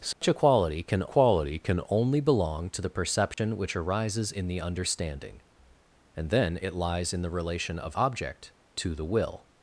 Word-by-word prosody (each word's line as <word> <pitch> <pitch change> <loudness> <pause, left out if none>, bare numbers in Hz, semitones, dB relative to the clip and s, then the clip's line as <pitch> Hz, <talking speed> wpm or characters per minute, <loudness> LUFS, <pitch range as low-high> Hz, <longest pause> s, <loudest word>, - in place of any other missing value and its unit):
Such - - -3
a - - +7
quality 80 +1 +4
can 95 +2 -1
quality 80 - +4
can 90 +2 -1
only 120 +8 +3
belong 90 - +1
to - - -5
the - - -4
perception 110 0 0
which 95 -2 -3
arises 105 +4 -1
in 95 -2 -5
the 90 0 -4
understanding, 85 -4 -4 0.7
and 80 0 -6
then 85 +2 +2
it 95 0 -5
lies 85 0 -1
in 90 - -3
the 85 - -4
relation 85 -1 -3
of 80 0 -9
object 120 +5 -2 0.3
to 85 -3 -3
the 80 - -6
will. 110 +8 -2
90 Hz, 175 wpm, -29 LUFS, 85-105 Hz, 0.7 s, a